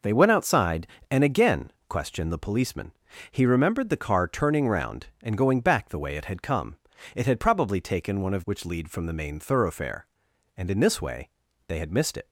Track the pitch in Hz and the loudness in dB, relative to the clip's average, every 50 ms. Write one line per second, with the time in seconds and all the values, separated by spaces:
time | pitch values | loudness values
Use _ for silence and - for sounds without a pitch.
0 | - 101 107 123 180 220 220 190 - - - 147 98 85 82 82 - - - - | 0 2 6 6 6 6 6 2 2 2 4 4 4 4 0 -2 -4 -8 -18 -20
1 | - _ 135 131 147 147 131 202 233 214 87 69 - - _ _ _ _ - 90 | -8 _ 2 4 4 4 4 4 4 4 4 0 -4 -10 _ _ _ _ -6 -4
2 | 76 - - - 82 82 85 76 - 101 104 120 127 - - - - 85 _ _ | -4 -4 -6 -4 -2 -2 -2 -4 -4 -2 0 0 0 -2 -4 -10 -12 -12 _ _
3 | _ _ - - - - - - 127 123 127 127 143 185 233 277 262 208 - - | _ _ -20 -20 -20 -8 0 2 4 4 6 6 4 4 2 0 -2 -2 -4 -4
4 | - - 104 90 90 85 - - 147 147 151 151 139 117 104 85 65 57 53 62 | 0 0 2 2 2 0 -2 -2 0 2 2 2 2 2 2 0 0 -4 -8 -12
5 | - - _ _ - 117 107 101 135 135 131 127 120 185 156 110 - _ - 78 | -14 -16 _ _ -6 -6 0 2 2 2 2 2 2 2 2 2 0 _ -6 -6
6 | 71 71 71 76 - - 95 90 - - 139 104 64 57 - _ _ _ _ _ | -4 -4 -6 -6 -6 -6 -8 -8 -4 -2 -2 -2 -2 -6 -12 _ _ _ _ _
7 | - - - - 120 135 123 110 - 220 226 185 143 95 101 92 - - 98 87 | -20 -12 -6 -2 0 0 0 2 2 2 2 2 0 0 0 -2 -2 -2 -4 -4
8 | - - 98 101 95 95 101 95 85 - 98 - - 85 87 85 80 78 - 90 | -2 -2 -4 -2 -2 -2 -2 -4 -4 -4 -6 -6 -6 -6 -6 -6 -6 -6 -6 -6
9 | 85 82 82 78 78 71 73 78 - - 139 127 110 82 - - 80 60 - - | -4 -4 -4 -6 -6 -6 -8 -10 -4 0 2 2 2 0 -2 -4 -6 -6 -6 -10
10 | - _ _ _ _ _ _ _ _ _ _ - 92 90 98 101 139 214 - - | -14 _ _ _ _ _ _ _ _ _ _ -8 -4 -2 2 2 2 2 2 0
11 | 78 67 60 62 - _ _ _ _ _ _ _ _ - 85 78 82 76 87 127 | -6 -6 -6 -8 -12 _ _ _ _ _ _ _ _ -6 -6 -6 -4 -2 -2 -2
12 | 156 - - - - _ | -2 -2 -4 -10 -14 _